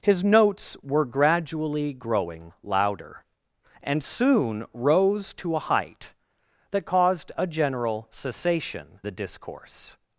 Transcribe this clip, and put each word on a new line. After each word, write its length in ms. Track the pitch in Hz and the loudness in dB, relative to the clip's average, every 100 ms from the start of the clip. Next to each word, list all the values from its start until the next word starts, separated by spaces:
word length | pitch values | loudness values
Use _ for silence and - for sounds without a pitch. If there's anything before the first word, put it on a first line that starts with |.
His 220 | - 185 | 4 2
notes 520 | 196 220 208 196 - - | 6 6 6 0 -12 -14
were 240 | 139 147 | -2 0
gradually 880 | 127 131 147 170 156 160 156 151 147 | 0 2 4 4 -2 -4 -2 -2 -4
growing 600 | 131 117 110 85 82 82 _ | -6 0 0 0 -6 -14 _
louder, 600 | 104 98 104 95 78 - _ _ _ _ _ - | -2 2 2 -2 -12 -18 _ _ _ _ _ -12
and 200 | - 147 | -4 -4
soon 640 | - - 262 247 120 107 113 | -4 0 4 4 2 -4 -8
rose 580 | 120 127 165 190 208 196 | 0 4 4 4 0 -8
to 200 | - 175 | -8 -4
a 40 | 160 | -4
height 540 | - 120 78 - - _ _ _ _ _ _ | 0 0 0 -14 -20 _ _ _ _ _ _
that 140 | 196 | -6
caused 480 | 185 185 180 180 - - | 0 4 4 2 -6 -6
a 80 | |
general 640 | 185 156 143 131 117 107 110 | -4 0 -2 0 -2 -4 -8
cessation 920 | - 131 - 180 170 - 85 73 - | -8 -8 -2 -2 -2 -4 -10 -12 -10
the 80 | 104 | -10
discourse. 840 | 92 98 - - 76 - - - - _ | -8 -8 -8 -14 -14 -14 -14 -14 -18 _